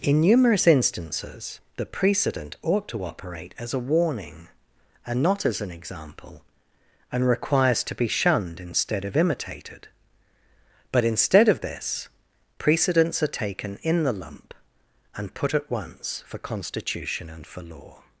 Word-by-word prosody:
In 145 +1 +3
numerous 225 +4 +6
instances, 125 - +1 0.2
the - - -4
precedent 190 - 0
ought 200 +5 0
to 110 -5 -6
operate 90 0 -10
as 120 0 -6
a 130 - -1
warning, 120 - -1 0.6
and 120 +1 -2
not 195 +6 +1
as - - 0
an 105 - -5
example, 85 -3 -13 0.7
and 125 0 +1
requires 130 0 +3
to - - -5
be 120 - -1
shunned 105 - +1
instead 95 +3 -1
of 100 - -7
imitated; 165 -3 -2 1.0
but 125 -3 +3
instead 185 - +6
of 210 - +4
this, - - -5 0.5
precedents 165 +1 +3
are 150 - 0
taken 100 -2 -5
in 165 +1 +2
the 135 -5 +1
lump, 85 -7 -13 0.6
and - - -8
put - - -2
at - - -1
once - - -6
for - - -10
constitution 85 - -5
and 80 -1 -14
for 90 - -12
law. 80 -4 -16
120 Hz, 140 wpm, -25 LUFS, -, 1.0 s, numerous